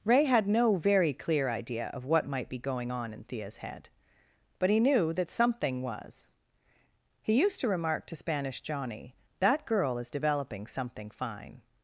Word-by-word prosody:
Ray 250 Hz, +7 st, +6 dB
had 235 Hz, -7 st, +4 dB
no 220 Hz, -1 st, +4 dB
very 185 Hz, -3 st, +4 dB
clear 145 Hz, 0 st, 0 dB
idea 115 Hz, 0 st, -3 dB
of 125 Hz, -, -8 dB
what 160 Hz, +1 st, +3 dB
might 135 Hz, -3 st, -4 dB
be 130 Hz, -, -5 dB
going 125 Hz, -1 st, -4 dB
on 120 Hz, -3 st, -4 dB
in 110 Hz, -, -13 dB
Thea's 110 Hz, -4 st, -7 dB
head, -, -, -11 dB, 0.7 s
but 185 Hz, -, +2 dB
he 215 Hz, +1 st, +5 dB
knew 235 Hz, -, +4 dB
that 180 Hz, 0 st, -2 dB
something 235 Hz, -, +2 dB
was. 120 Hz, -5 st, -8 dB, 0.9 s
He 220 Hz, +4 st, +3 dB
used 390 Hz, +2 st, +3 dB
to 250 Hz, -, +1 dB
remark 165 Hz, -5 st, -1 dB
to 165 Hz, -, -7 dB
Spanish 140 Hz, -5 st, -2 dB
Johnny, 130 Hz, -5 st, -6 dB, 0.3 s
"That 270 Hz, +11 st, +3 dB
girl 180 Hz, -, +1 dB
is 120 Hz, 0 st, -6 dB
developing 145 Hz, -8 st, -2 dB
something 120 Hz, -4 st, -6 dB
fine." -, -, -9 dB
150 Hz, 170 wpm, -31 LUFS, 125-205 Hz, 0.9 s, Ray